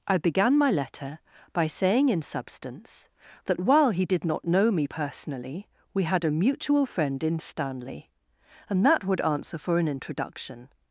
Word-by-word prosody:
I 195 - +3
began 190 - +3
my 290 -2 +4
letter 140 - -4 0.3
by 165 -2 +1
saying 205 - +3
in 185 -9 +1
substance 150 - -8 0.4
that - - -1
while 270 +7 +5
he 185 -2 0
did 180 -1 -1
not 160 +1 -2
know 190 +7 +4
me 155 -8 0
personally 140 +2 -5 0.3
we 195 - +1
had 175 +1 0
a 160 - +2
mutual 275 - +2
friend 150 - -2
in 160 +1 0
Stanley, 135 -4 -5 0.6
and 195 -1 +1
that - - +5
would 190 -1 0
answer 155 +2 -2
for 170 +2 0
an 165 -2 +1
introduction. 130 -2 -6
170 Hz, 165 wpm, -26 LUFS, 150-195 Hz, 0.6 s, while